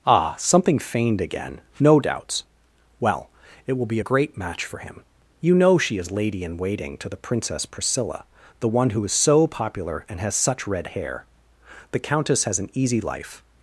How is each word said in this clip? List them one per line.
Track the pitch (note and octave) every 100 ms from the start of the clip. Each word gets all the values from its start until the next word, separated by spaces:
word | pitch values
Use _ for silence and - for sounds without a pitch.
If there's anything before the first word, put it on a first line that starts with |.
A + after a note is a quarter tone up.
"Ah, | - G#2+ D#2+ -
something | - F3 F#3 C3+
feigned | - A#2+ A#2 G#2
again, | D#2+ - B1+ C2 _ -
no | C#3+ D3+
doubts. | E2 C2+ - - - _ _ _ _ _
Well, | A2+ D2 - _ - - -
it |
will | C3
be | A2+ A2+
a |
great | G2+ C3 D3 -
match | F2+ -
for | - -
him. | F#2 - _ _ _ _
You | D#3+
know | F3+ F3+ F#3
she | - G2+
is | E2+
lady | G2+ G#2+ G2+
in | E2+ E2+
waiting | F#2 G2+ D2 C#2+
to | -
the | F#2+
Princess | - A#2 - D2+
Priscilla, | - - - - G2+ - - _ - _
the | A#2
one | A#2 B2+
who | G#2+
is | G2+
so | - - D3 D#3+
popular | - A2 - E2+ D#2+ -
and | G2
has | G2+
such | - - B2+ -
red | F#2 D#2+
hair? | G2+ C#2+ B1 - _ _ _ - - -
The | -
Countess | - D3+ D3+ C3+
has | - G#2
an | G2
easy | C3 C3 A#2
life. | E2+ C2 - - _ _